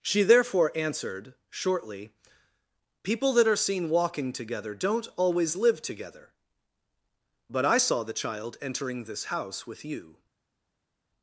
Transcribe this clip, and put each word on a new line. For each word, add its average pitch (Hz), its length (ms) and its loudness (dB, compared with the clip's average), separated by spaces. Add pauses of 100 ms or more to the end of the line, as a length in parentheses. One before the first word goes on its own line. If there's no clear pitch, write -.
She - 220 2
therefore 190 520 6
answered, 127 600 -4 (140)
shortly, 110 640 -4 (880)
"People 233 300 0
that 233 140 6
are 214 80 4
seen 185 340 -2
walking 160 440 0
together 107 400 -6
don't 208 420 -2
always 175 400 2
live 208 260 4
together." 98 520 -12 (1160)
"But 127 160 0
I 190 120 4
saw 135 280 2
the 110 100 -6
child 113 480 -6
entering 127 420 -6
this 104 220 -8
house 127 400 -6
with - 180 -12
you." 95 360 -10 (1040)